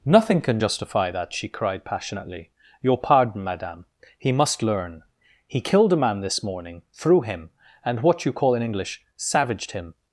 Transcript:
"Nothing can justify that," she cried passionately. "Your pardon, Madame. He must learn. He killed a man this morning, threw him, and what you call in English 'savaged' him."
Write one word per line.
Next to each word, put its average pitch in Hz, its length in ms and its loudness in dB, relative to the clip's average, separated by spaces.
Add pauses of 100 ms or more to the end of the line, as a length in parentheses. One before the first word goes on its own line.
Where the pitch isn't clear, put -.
"Nothing 190 360 6
can 113 180 0
justify 104 540 0
that," 87 220 -6
she - 160 -8
cried 95 340 -4
passionately. 95 680 -10 (300)
"Your 127 160 2
pardon, 120 460 2
Madame. 90 420 -8 (320)
He 135 140 -2
must 139 320 0
learn. 90 400 -4 (420)
He - 160 -4
killed 202 300 4
a 175 60 4
man 110 240 0
this 98 220 -4
morning, 87 400 -8 (100)
threw 170 280 4
him, 90 300 -10 (340)
and 120 160 -2
what 170 240 2
you 143 60 2
call 127 240 0
in 117 80 -2
English 101 400 -6 (140)
'savaged' 127 560 -2
him." 82 220 -10 (180)